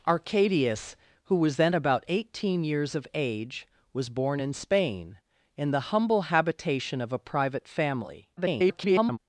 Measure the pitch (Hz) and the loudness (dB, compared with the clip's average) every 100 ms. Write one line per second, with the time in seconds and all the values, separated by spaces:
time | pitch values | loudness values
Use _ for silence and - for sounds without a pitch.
0 | - 170 - 208 202 175 123 107 - - | 2 0 2 2 4 4 2 0 -6 -18
1 | _ _ _ 185 156 139 165 175 143 127 | _ _ _ 2 2 4 4 4 2 0
2 | - 185 220 - 202 180 156 147 143 151 | 0 -4 -4 -4 -2 0 0 -2 -2 -4
3 | - 151 131 107 113 - - _ _ 127 | -6 -4 -2 -2 -6 -12 -16 _ _ -6
4 | 120 123 131 143 139 139 - 196 170 95 | -4 -2 -2 -2 -4 -6 0 2 2 -4
5 | 82 98 _ _ _ - 147 139 - 214 | -10 -18 _ _ _ -4 0 0 0 0
6 | 226 214 160 165 165 - 170 135 - 131 | 2 0 2 2 2 -2 -2 -2 -2 -6
7 | 117 127 - 147 135 131 - - 147 131 | -4 -6 -4 -2 -2 -4 -6 -2 -2 -2
8 | 107 - _ - 180 180 185 - 196 185 | -6 -12 _ -6 -4 2 0 2 2 2
9 | 233 117 | 2 -2